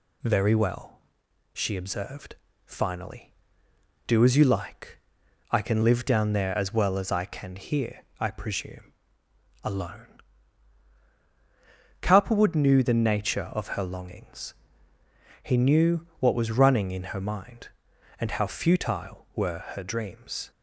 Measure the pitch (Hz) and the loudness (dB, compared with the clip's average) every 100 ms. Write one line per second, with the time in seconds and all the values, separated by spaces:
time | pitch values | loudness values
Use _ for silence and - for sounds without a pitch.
0 | _ _ 120 101 101 110 98 90 - - | _ _ 0 2 4 4 2 -2 -14 -20
1 | _ _ _ _ _ - - 95 92 104 | _ _ _ _ _ -8 -6 -4 -6 -8
2 | 98 143 - - _ _ _ - 98 87 | -8 -10 -16 -20 _ _ _ -4 -4 -4
3 | 90 - - _ _ _ _ _ _ _ | -10 -14 -20 _ _ _ _ _ _ _
4 | - 113 123 131 139 101 - - - - | 0 4 4 6 4 2 -2 -16 -20 -20
5 | _ _ _ _ _ 113 - 110 113 120 | _ _ _ _ _ -2 0 2 4 2
6 | - 113 107 104 95 101 98 110 101 95 | 2 0 2 0 0 -2 -2 0 0 -2
7 | 95 92 90 - 92 90 - 147 123 - | -2 -4 -4 -10 -12 -12 -6 -4 -4 -10
8 | _ _ 110 - 107 98 - - - _ | _ _ -6 -6 -8 -8 -10 -16 -20 _
9 | _ _ _ _ _ _ 110 98 90 - | _ _ _ _ _ _ -6 -4 -6 -10
10 | - - _ _ _ _ _ _ _ _ | -20 -20 _ _ _ _ _ _ _ _
11 | _ _ _ _ _ _ _ - _ _ | _ _ _ _ _ _ _ -20 _ _
12 | - 190 - 208 208 156 143 135 123 117 | 6 6 6 2 4 4 6 6 4 4
13 | 113 107 - - 92 107 - - 92 92 | 4 2 -2 -4 -4 -8 -6 -6 -4 -6
14 | 90 - - - - - _ _ _ _ | -10 -14 -18 -16 -16 -16 _ _ _ _
15 | _ _ _ - - 123 127 151 165 170 | _ _ _ -20 -2 2 4 4 4 0
16 | - _ 127 120 110 110 135 123 95 92 | -6 _ 2 2 0 4 4 4 0 -6
17 | 95 104 98 104 - - - _ _ _ | -6 -6 -4 -6 -10 -18 -20 _ _ _
18 | _ - 113 - 104 - 160 180 - 90 | _ -6 -6 -2 -4 0 2 2 0 -4
19 | 95 104 _ - 92 85 - - 92 113 | -6 -18 _ -4 -2 -4 -8 -10 -6 -6
20 | 107 - - - - _ | -6 -12 -12 -12 -12 _